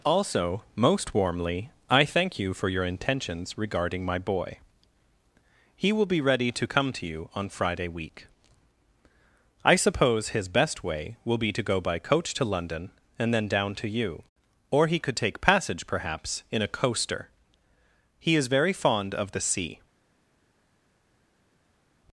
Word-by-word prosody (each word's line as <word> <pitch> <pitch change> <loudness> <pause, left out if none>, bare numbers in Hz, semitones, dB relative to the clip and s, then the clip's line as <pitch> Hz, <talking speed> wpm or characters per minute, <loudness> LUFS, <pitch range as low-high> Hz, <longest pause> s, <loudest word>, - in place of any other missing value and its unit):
Also, 105 - +1
most 180 - +3
warmly 90 +1 -1 0.2
I 130 +4 +7
thank 175 +3 +1
you 95 -2 -2
for 100 - -2
your 90 0 -1
intentions 90 -1 -3
regarding 90 -4 -3
my 90 0 -1
boy. 95 0 -4 1.2
He 195 - +2
will 215 -1 +2
be 180 -4 +1
ready 130 -3 +3
to 120 0 -2
come 135 +1 +2
to - - -7
you 80 0 -9
on 100 0 -4
Friday 90 -1 -2
week. 85 -2 -12 1.4
I 175 - +9
suppose 120 - +3
his 110 -5 -2
best 90 - +2
way 80 +9 -6
will 115 0 0
be 110 -2 0
to - - -2
go 95 -2 0
by 85 -1 -2
coach 155 - +1
to - - +1
London 85 -2 -5 0.3
and 115 -1 +1
then 110 -2 +1
down 100 -1 0
to 110 +2 -5
you, 115 +1 -4 0.5
or 150 +4 +6
he 170 +1 +2
could 135 -7 -4
take 105 -5 -1
passage - - +4
perhaps - - -4
in - - 0
a - - 0
coaster. - - -1 0.9
He 165 -1 +3
is 145 -3 +3
very 135 +8 +3
fond 105 - +1
of 105 -1 -4
the - - -4
sea. - - -1
105 Hz, 155 wpm, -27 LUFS, 90-135 Hz, 1.4 s, I